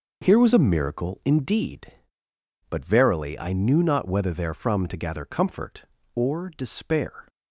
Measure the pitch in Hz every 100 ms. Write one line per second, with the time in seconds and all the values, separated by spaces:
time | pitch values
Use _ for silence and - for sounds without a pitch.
0 | _ _ - 220 240 233 120 82 71 -
1 | 87 98 - 151 135 220 156 71 - _
2 | _ _ _ _ _ _ _ 80 76 110
3 | 131 82 73 73 87 92 104 151 170 143
4 | - 98 92 82 82 - 123 101 90 82
5 | 82 78 73 - 190 - - - _ _
6 | _ - 127 160 185 156 127 - - 160
7 | 107 - - _ _